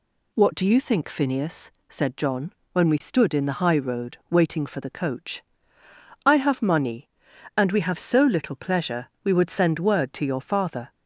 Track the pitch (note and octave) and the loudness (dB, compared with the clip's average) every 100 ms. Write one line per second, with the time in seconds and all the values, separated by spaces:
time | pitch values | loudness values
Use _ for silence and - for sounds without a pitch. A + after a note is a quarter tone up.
0 | _ _ _ - G3+ - F#3+ A#3+ - G3+ | _ _ _ 2 2 4 2 2 2 -2
1 | - - C3+ C3 D3+ - - _ _ - | -2 -4 -2 -2 -4 -8 -16 _ _ -4
2 | C#3 - C#3+ C3 D3+ _ _ F3+ E3+ D3+ | -4 -2 -4 -4 -8 _ _ 2 2 2
3 | - B3+ G3+ D3 C#3 C3 F3+ D#3 C3 A#2+ | 0 2 2 2 -2 0 2 2 0 -4
4 | A#2+ - _ E3+ E3 D#3+ C#3+ - B2+ - | -6 -12 _ 2 2 -2 -6 -8 -12 -6
5 | E3+ A#2+ - - _ _ _ _ - - | -6 -6 -10 -14 _ _ _ _ -20 -20
6 | - - C#4 D4 C4+ B3+ G3+ D#3+ C3 A#2 | -20 -2 2 4 2 0 2 2 0 -6
7 | _ _ _ - - - F#3+ G3+ E3+ E3+ | _ _ _ -20 -6 0 0 0 -2 -4
8 | - B3 C#4+ F3+ - C3+ - F#3 - A#2+ | 0 2 4 2 -4 -10 -2 -2 -2 -8
9 | B2 _ G3 F3+ F3 - F3 D#3+ F#3+ G3 | -10 _ 0 2 2 2 0 2 0 0
10 | C3 - C#3 C3 - G3+ F3+ B2+ B2 _ | -2 -4 -4 -4 -4 -4 -2 -6 -12 _